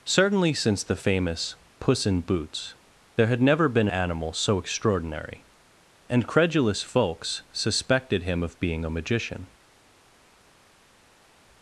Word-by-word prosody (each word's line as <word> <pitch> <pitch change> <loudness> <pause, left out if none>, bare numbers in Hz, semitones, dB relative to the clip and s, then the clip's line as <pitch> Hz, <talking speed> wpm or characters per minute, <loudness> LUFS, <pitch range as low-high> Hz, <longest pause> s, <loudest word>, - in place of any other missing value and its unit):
Certainly, 185 -4 +4
since 105 -7 +1
the 95 - -2
famous 90 -3 -1 0.2
"Puss 130 -5 +1
in 95 -4 +1
Boots," 85 -3 -4 0.4
there 115 -1 +5
had 125 +1 +1
never 150 +4 +5
been 115 -4 +3
animal 85 -4 -2
so 110 +3 +1
extraordinary; 85 -3 -3 0.6
and 120 -3 +1
credulous 155 - +3
folks - - -1
suspected 130 -8 +1
him 85 -1 -2
of 85 - -10
being 80 -3 -2
a 80 - -5
magician. 90 +2 -4
100 Hz, 120 wpm, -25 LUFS, 85-125 Hz, 0.6 s, there